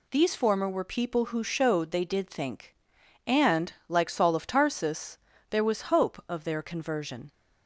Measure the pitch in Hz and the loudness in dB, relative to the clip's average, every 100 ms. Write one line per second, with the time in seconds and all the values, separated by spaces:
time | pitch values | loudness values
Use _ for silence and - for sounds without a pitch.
0 | _ 269 359 - 233 196 196 185 185 - | _ 2 2 4 2 2 0 -4 -4 -4
1 | 240 240 226 233 220 - 262 180 160 175 | 0 0 0 -4 -4 0 2 2 0 -4
2 | 180 190 190 - 135 107 - _ _ _ | -2 -4 -4 -6 -6 -8 -16 _ _ _
3 | _ _ - 269 254 165 175 - _ 170 | _ _ 0 4 4 2 -2 -8 _ 0
4 | 170 - 175 160 - 269 294 - 156 160 | 0 2 2 2 0 2 2 0 -4 -4
5 | - - _ _ _ 214 214 214 - 330 | -10 -16 _ _ _ 0 0 -2 0 2
6 | 170 - - 170 160 156 - 170 156 156 | 2 -2 -10 -8 -4 -6 -4 -8 -4 -6
7 | 147 117 143 _ _ _ | -6 -12 -14 _ _ _